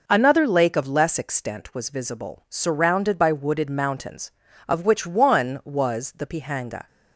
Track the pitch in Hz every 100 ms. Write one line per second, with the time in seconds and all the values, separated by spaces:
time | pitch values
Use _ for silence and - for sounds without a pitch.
0 | - 208 269 294 294 175 170 165 135 143
1 | 165 - - - - 107 - 127 - 135
2 | 123 113 98 - _ - 175 151 165 185
3 | 202 185 165 151 143 151 143 139 139 131
4 | - - - _ _ - - 165 185 214
5 | 175 180 277 180 123 135 - 143 131 117
6 | 135 _ 147 160 131 139 120 107 - _
7 | _